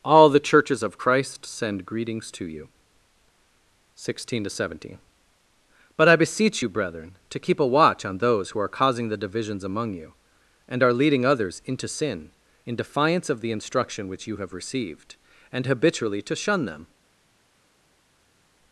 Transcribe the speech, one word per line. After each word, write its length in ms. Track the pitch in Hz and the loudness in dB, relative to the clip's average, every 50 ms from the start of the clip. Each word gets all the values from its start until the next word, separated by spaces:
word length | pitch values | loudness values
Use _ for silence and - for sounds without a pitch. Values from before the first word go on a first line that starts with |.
| - | 4
All 260 | 131 151 160 156 151 | 8 10 10 10 10
the 100 | 139 143 | 8 4
Churches 420 | - - - 151 139 - 139 107 | 4 6 4 4 6 4 -4 -2
of 160 | 113 101 - | -2 -6 -6
Christ 500 | - - 127 127 135 131 - - - - | -2 0 2 2 2 0 -4 -12 -16 -18
send 400 | - - - 120 107 101 95 90 | -16 -10 -6 -4 -4 -4 -6 -8
greetings 460 | - 107 113 117 113 113 110 - - | -8 -6 -6 -6 -6 -6 -8 -10 -12
to 160 | - - 98 | -12 -10 -10
you. 220 | 85 78 76 76 _ _ _ _ _ _ _ _ _ _ _ _ _ _ _ _ _ _ _ _ _ _ _ _ _ _ | -10 -10 -12 -16 _ _ _ _ _ _ _ _ _ _ _ _ _ _ _ _ _ _ _ _ _ _ _ _ _ _
Sixteen 480 | - - - - - - - 127 117 101 | -12 -10 -8 -8 -8 -8 -8 -6 -6 -6
to 60 | 95 | -6
seventeen 480 | - - 107 87 85 78 - - 95 - _ _ _ _ _ _ _ _ _ _ _ _ _ _ _ _ _ _ _ | -6 -6 -6 -6 -6 -12 -16 -18 -18 -20 _ _ _ _ _ _ _ _ _ _ _ _ _ _ _ _ _ _ _
But 120 | - 160 170 | 4 6 6
I 60 | 165 | 8
beseech 480 | 156 160 - - - 214 214 - - | 6 4 0 2 2 2 2 2 0
you, 80 | - | -4
brethren, 480 | 110 87 107 98 90 82 82 78 85 95 _ _ _ | -4 -2 -4 -4 -4 -6 -12 -14 -16 -20 _ _ _
to 100 | - 135 | -12 -6
keep 220 | - - 175 - | -2 -2 0 2
a 40 | 147 | 2
watch 380 | 123 123 147 160 127 95 - - | 2 6 6 6 6 4 0 -6
on 140 | 101 95 | -8 -4
those 320 | 92 117 120 120 101 92 - | 0 2 2 2 0 -2 -4
who 100 | - 110 | -4 -4
are 80 | 101 | -4
causing 400 | 95 - - 135 135 123 117 120 | -4 0 0 2 2 2 0 -4
the 80 | 110 107 | -4 -4
divisions 480 | 98 107 98 92 117 110 104 107 95 95 | -6 -6 -6 -4 -4 -4 -4 -6 -6 -6
among 300 | 95 95 107 117 113 95 | -6 -4 -4 -4 -4 -6
you, 180 | 85 78 76 _ _ _ _ _ _ _ _ _ _ _ | -8 -12 -16 _ _ _ _ _ _ _ _ _ _ _
and 160 | - 127 123 127 | -8 0 2 2
are 80 | 123 | 4
leading 320 | 120 120 143 156 143 127 123 | 4 4 4 4 4 4 4
others 380 | 131 143 120 107 90 - - _ | 2 2 2 0 -4 -6 -10 _
into 240 | - 131 131 - | -8 -8 -6 -6
sin, 440 | - - - 151 143 104 82 76 76 _ _ _ _ _ _ _ | -10 -6 -6 -4 -4 -6 -8 -12 -16 _ _ _ _ _ _ _
in 100 | 120 120 | -8 -6
defiance 540 | 107 113 - - 143 147 160 170 180 - - | -6 -6 -4 -2 0 2 2 0 0 -2 -4
of 120 | 139 113 | -4 -4
the 100 | 110 117 | -4 -6
instruction 560 | 110 107 - - - 127 113 - - - 101 | -6 -6 -8 -4 -2 -2 -2 -2 -6 -10 -8
which 180 | 95 95 90 - | -8 -10 -10 -8
you 120 | 113 107 | -10 -8
have 140 | 98 98 85 | -8 -8 -10
received; 640 | 92 87 - - - 131 117 87 71 _ _ _ - _ _ _ _ _ _ _ | -10 -12 -12 -6 -6 -6 -6 -6 -10 _ _ _ -20 _ _ _ _ _ _ _
and 160 | - 127 127 | -8 -6 -2
habitually 560 | 131 135 113 151 170 - - 117 107 101 101 - | -2 0 2 2 2 2 0 -4 -4 -4 -6 -6
to 100 | - 160 | -6 -8
shun 320 | - - - 208 185 135 | -4 -2 -2 -2 -2 -2
them. 220 | 92 78 76 85 _ _ _ _ _ _ _ _ _ _ _ _ _ _ _ _ _ _ _ _ _ _ _ _ _ _ _ _ _ _ _ _ _ _ _ _ _ | -4 -8 -12 -18 _ _ _ _ _ _ _ _ _ _ _ _ _ _ _ _ _ _ _ _ _ _ _ _ _ _ _ _ _ _ _ _ _ _ _ _ _